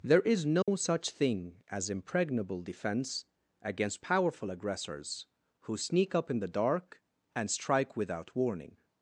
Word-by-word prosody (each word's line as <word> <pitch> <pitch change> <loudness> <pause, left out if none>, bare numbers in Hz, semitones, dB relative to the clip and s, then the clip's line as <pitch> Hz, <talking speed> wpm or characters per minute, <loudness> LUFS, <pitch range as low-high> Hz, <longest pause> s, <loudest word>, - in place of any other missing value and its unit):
There 160 +5 +8
is 205 -8 +3
no 185 +6 +4
such 170 -3 +1
thing 100 - 0
as 100 0 -2
impregnable 100 - -1
defense 125 +8 -3 0.4
against 105 -2 -2
powerful 175 - +2
aggressors 95 +1 -5 0.4
who 110 - -4
sneak 185 - +2
up 170 - +2
in - - +1
the 95 -4 -2
dark 175 - 0 0.3
and - - -2
strike 135 -1 +2
without 100 -5 -4
warning. 120 - -1
125 Hz, 140 wpm, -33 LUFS, -, 0.4 s, There